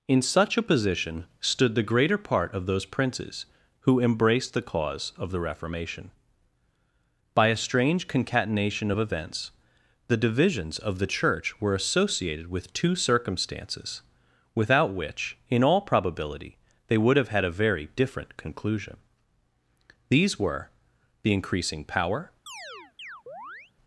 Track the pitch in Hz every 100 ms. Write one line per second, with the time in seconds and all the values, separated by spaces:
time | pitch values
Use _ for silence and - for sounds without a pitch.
0 | - 131 123 180 208 - 226 147 104 87
1 | 82 82 87 _ - - 127 113 104 117
2 | 156 202 - 110 87 101 92 95 - -
3 | 131 - - - - _ _ _ - 131
4 | 120 113 113 120 - 120 - 85 76 71
5 | - - 90 90 82 76 82 85 82 -
6 | 92 _ _ _ _ _ _ _ _ _
7 | _ _ _ - 110 110 - 123 131 180
8 | - 135 120 120 101 107 104 - 104 101
9 | 110 82 82 - - _ _ _ _ _
10 | - 113 117 113 185 135 80 - 107 92
11 | 98 - 160 82 - - 104 95 - 180
12 | 202 - 90 76 85 90 - - 170 175
13 | - 120 - 90 - - - - - -
14 | _ _ _ _ _ - 104 135 147 95
15 | 76 - - - _ 120 131 190 - 117
16 | 92 80 76 73 76 _ _ _ _ 110
17 | 113 139 120 104 92 87 110 87 76 -
18 | 131 - 76 - 80 - 104 107 - -
19 | _ _ _ _ _ _ _ _ _ _
20 | _ 131 190 - 95 69 - _ _ _
21 | _ _ 110 98 - 92 - 78 73 92
22 | 87 117 180 _ - 906 622 466 740 -
23 | - 831 - 659 988 807 - _